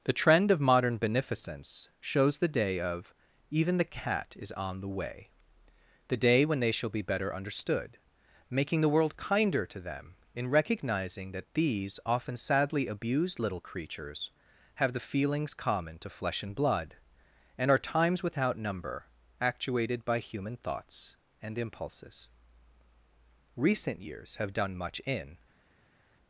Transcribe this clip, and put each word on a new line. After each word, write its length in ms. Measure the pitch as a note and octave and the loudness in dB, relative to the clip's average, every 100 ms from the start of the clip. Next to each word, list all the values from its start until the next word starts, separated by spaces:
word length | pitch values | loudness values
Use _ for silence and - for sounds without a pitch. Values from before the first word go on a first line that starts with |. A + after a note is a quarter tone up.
The 100 | - | 0
trend 360 | - - E3 G3+ | 2 6 6 6
of 100 | F3 | 4
modern 380 | C3+ B2+ B2 A2+ | 6 6 4 0
beneficence 920 | A2 A#2 - A2 - D2 - - - _ | 0 0 0 -2 -2 -6 -4 -4 -6 _
shows 400 | - D3 C#3 D3 | -2 2 4 4
the 80 | F3 | 0
day 320 | C#3 G2+ F#2 | 2 2 0
of 340 | F2 F2 - _ _ _ _ | -2 -4 -8 _ _ _ _
even 260 | D#3 D#3+ F3+ | 0 2 2
the 80 | |
cat 500 | E3+ - B2+ F#2 - | 0 -2 -4 -4 -4
is 160 | - G2 | -10 -8
on 280 | - F#2+ F#2 | -6 -4 -4
the 60 | G2 | -4
way, 420 | F#2+ D2 - - _ _ _ - _ _ _ - | -4 -4 -8 -18 _ _ _ -20 _ _ _ -6
the 100 | A#2+ | 2
day 260 | A#2+ B2 | 6 6
when 160 | D3+ D3 | 4 2
they 120 | A#2 | 2
shall 180 | A2 A#2 | 0 -2
be 140 | A2 | -4
better 320 | G2 F#2+ F#2+ | -2 -2 -2
understood, 640 | F#2+ G2 - - C3+ - - _ _ _ _ _ | -4 0 2 2 0 -4 -16 _ _ _ _ _
making 320 | B2+ C#3+ E3 | -2 0 2
the 80 | D#3 | 4
world 260 | D#3 D#3 | 4 2
kinder 520 | - - G3+ G#3+ C#3+ F#2 | -2 -2 2 2 0 -2
to 120 | G2 | -8
them 360 | F2 C#2 F2 - _ | -8 -8 -12 -20 _
in 160 | A#2+ B2 | -8 2
recognizing 840 | D3 D3+ A3+ C3 G2+ F#2+ - F#2+ | 2 2 -2 0 -2 0 -2 -2
that 200 | F#2 - | -10 -4
these 460 | D#3 D#3+ G#2 G2 - - | 0 2 2 0 -2 0
often 320 | B2 - B2 | -2 0 -2
sadly 500 | - C#3 C#3+ D3 B2+ | 2 4 2 0 -2
abused 520 | G#2 A2+ C3+ F3+ - | -2 0 0 0 0
little 200 | G#2+ F2+ | -2 -2
creatures, 720 | - G2 D#2+ - D2 D2+ - _ _ _ _ - | -8 -10 -8 -10 -10 -8 -10 _ _ _ _ -2
have 180 | C3 | 0
the 80 | B2 | 0
feelings 520 | - C#3+ C#3+ D3 D3+ | -2 0 2 0 -2
common 440 | - B2+ G2+ E2 E2 | -2 0 0 -2 -10
to 100 | G2 | -14
flesh 340 | - F2+ - | -4 -2 -2
and 140 | G2 G2+ | -6 0
blood 400 | C#3+ F#2 D#2+ - _ _ _ _ _ - | 2 2 -2 -14 _ _ _ _ _ -2
and 120 | B2+ | 2
are 100 | C3+ | 2
times 440 | - D#3+ E3+ F3+ | 4 2 4 2
without 340 | F3 C#3+ C3 A2 | -2 0 -2 0
number, 500 | G#2+ F#2+ D2+ B1 - _ _ _ | -4 -4 -6 -8 -10 _ _ _
actuated 640 | B2 - - B2 A2+ A#2+ A#2 | -2 -2 -2 0 0 -2 0
by 140 | A#2 | -2
human 360 | - G#2 G2 A#2+ | -2 -6 -6 -6
thoughts 640 | - C#2 - - - - _ _ | -6 -6 -6 -10 -10 -14 _ _
and 160 | G#2+ A2 | -8 -6
impulses. 720 | A#2 - D#2 - - - - _ - - - _ _ _ _ _ _ _ _ | -6 -6 -8 -8 -12 -16 -18 _ -20 -20 -20 _ _ _ _ _ _ _ _
Recent 460 | - D3 G#3 - G2 | 2 4 4 0 -4
years 360 | D#2+ B1+ - - | -10 -12 -10 -6
have 180 | G#2 | -4
done 240 | G2+ G2 F2+ | -2 -2 -2
much 220 | F2 - | -6 -6
in 400 | - A#2+ C#2+ D#2+ _ _ _ _ _ _ _ _ | -4 -4 -6 -16 _ _ _ _ _ _ _ _